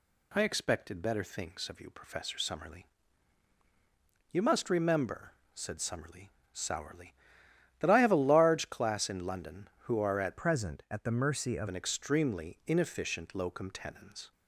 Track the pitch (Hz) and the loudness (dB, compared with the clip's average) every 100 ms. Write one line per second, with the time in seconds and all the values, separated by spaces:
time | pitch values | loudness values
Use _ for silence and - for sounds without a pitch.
0 | _ _ _ 202 214 - - 117 - 92 | _ _ _ 0 0 -2 0 0 -2 -4
1 | 107 110 95 - 90 - - - 85 - | -2 -2 -4 -8 -10 -10 -12 -12 -16 -18
2 | - - - - - - 80 87 - _ | -12 -10 -8 -6 -6 -6 -10 -16 -20 _
3 | _ _ _ _ _ _ _ _ _ _ | _ _ _ _ _ _ _ _ _ _
4 | _ _ _ 165 240 277 - 175 165 160 | _ _ _ 0 2 0 2 2 4 2
5 | 120 - - _ _ - - 85 - 87 | 0 -4 -12 _ _ -12 -10 -6 -6 -8
6 | 82 - 101 _ _ - - 78 73 87 | -14 -18 -20 _ _ -10 -6 -6 -6 -16
7 | 87 _ - - - _ _ _ 160 226 | -20 _ -20 -20 -20 _ _ _ 6 6
8 | 240 170 135 151 165 160 - - 113 107 | 8 6 8 8 8 6 -2 -2 -2 0
9 | - 95 90 92 78 87 107 _ - 113 | -2 -4 -4 -6 -8 -14 -18 _ -2 0
10 | 101 98 95 - 175 151 98 69 - 104 | 2 2 0 -2 0 0 -2 -8 -10 -6
11 | - 117 139 139 127 90 98 90 - - | -2 0 0 -2 -4 -4 -4 -6 -6 -6
12 | - 151 147 90 80 - - 165 160 - | 0 2 2 -2 -8 -10 0 0 0 -4
13 | 82 - 82 95 90 - 95 - - - | -4 -6 -6 -4 -4 -4 -10 -8 -12 -12
14 | - - - _ | -18 -18 -18 _